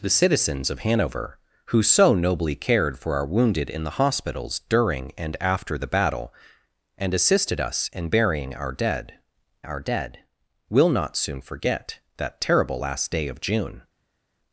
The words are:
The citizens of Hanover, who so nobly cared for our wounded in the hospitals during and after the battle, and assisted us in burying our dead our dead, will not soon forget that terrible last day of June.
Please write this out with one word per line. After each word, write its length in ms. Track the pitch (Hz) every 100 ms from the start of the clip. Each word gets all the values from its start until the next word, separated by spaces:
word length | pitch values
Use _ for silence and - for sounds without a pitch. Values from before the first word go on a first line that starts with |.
The 80 | 101
citizens 600 | - 180 165 - 69 65
of 80 | 64
Hanover, 580 | 107 113 76 60 55 - _ _
who 180 | - 117
so 320 | 104 - 190
nobly 400 | 98 87 85 80
cared 420 | 71 - 117 76 64
for 180 | 82
our 100 | 71
wounded 440 | 71 101 123 85 71
in 140 | 78
the 140 | 78 -
hospitals 640 | 139 - - 69 58 - _
during 460 | 113 110 67 65
and 220 | - 78 -
after 380 | 92 95 - 73
the 100 | 65
battle, 460 | 95 92 64 57 _ - _ _ _ _ _
and 160 | 98
assisted 460 | 92 - 196 - 78
us 300 | 62 - -
in 160 | - 85
burying 460 | 110 107 76 67
our 180 | 64 69
dead 400 | 67 113 69 57 - _ _ _ _
our 160 | - 71
dead, 380 | 69 117 62 - _ _ _ _ _
will 180 | 120 175
not 280 | 113 73 -
soon 240 | - 69
forget 580 | - 73 123 101 - - _ -
that 220 | 69 _
terrible 400 | - 165 69 64
last 320 | 69 67 -
day 180 | 82 73
of 120 | 64
June. 440 | - 110 73 52 _ _ _ _ _ _ _